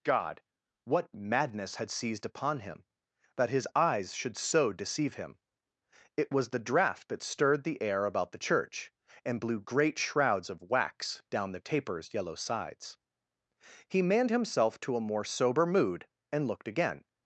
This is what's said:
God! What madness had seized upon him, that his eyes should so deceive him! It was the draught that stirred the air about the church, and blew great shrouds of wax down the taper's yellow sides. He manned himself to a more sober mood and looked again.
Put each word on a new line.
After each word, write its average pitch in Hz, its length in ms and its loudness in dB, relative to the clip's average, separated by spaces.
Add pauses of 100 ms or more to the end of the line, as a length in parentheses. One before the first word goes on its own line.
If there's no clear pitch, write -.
God! 87 380 0 (420)
What 156 300 0
madness 104 640 -2
had 110 160 -6
seized 110 340 -4
upon 135 360 -4
him, 90 240 -14 (500)
that 120 140 2
his 127 260 2
eyes 135 380 2
should - 240 -6
so 139 340 2
deceive 104 440 -4
him! 82 240 -12 (760)
It 151 160 0
was 135 160 2
the 117 180 -4
draught 131 440 2
that 117 120 -4
stirred 143 420 2
the 160 180 -4
air 101 240 2
about 92 260 -2
the 110 60 -14
church, - 560 -2 (320)
and 120 160 -2
blew 113 220 -2
great 143 380 0
shrouds 104 520 0
of 87 100 -10
wax 98 680 -2
down 98 220 -2
the 92 80 -8
taper's 104 520 -4
yellow 87 220 -4
sides. - 640 -8 (920)
He 185 140 2
manned 220 260 4
himself 202 520 2
to 123 160 -2
a 113 100 -2
more 107 180 0
sober 127 400 4
mood 151 420 2 (240)
and 147 160 0
looked 107 220 -4
again. 107 360 -2 (220)